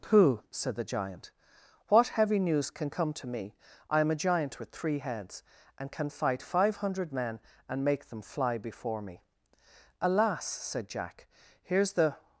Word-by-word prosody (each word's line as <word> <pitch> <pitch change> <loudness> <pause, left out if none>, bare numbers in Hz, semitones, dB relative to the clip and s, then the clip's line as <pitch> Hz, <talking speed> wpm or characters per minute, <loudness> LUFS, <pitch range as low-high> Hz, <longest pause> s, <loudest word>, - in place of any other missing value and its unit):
"Pooh!" 170 - +7
said - - -2
the - - -5
giant, 95 -3 -5 0.6
"what 235 +3 +7
heavy 215 -1 +4
news 155 -7 +1
can 150 -3 -4
come 155 0 -1
to 145 - -9
me? 115 -4 -6 0.3
I 155 - +4
am 155 0 +4
a 160 - +2
giant 165 -3 0
with - - -10
three 155 -3 -2
heads, 120 -8 -7 0.3
and 135 0 -8
can 150 -2 -3
fight 130 -3 0
five 205 +4 +2
hundred 190 -6 -3
men, 120 -4 -3 0.3
and 135 +1 -2
make 145 -1 +1
them 110 -2 -11
fly 125 0 -1
before 110 0 -6
me." 90 -3 -12 0.8
"Alas!" 195 +5 +3
said - - -4
Jack, - - -8 0.3
"here's 195 +1 +2
the 160 -6 +3
150 Hz, 170 wpm, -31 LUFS, 125-185 Hz, 0.8 s, Pooh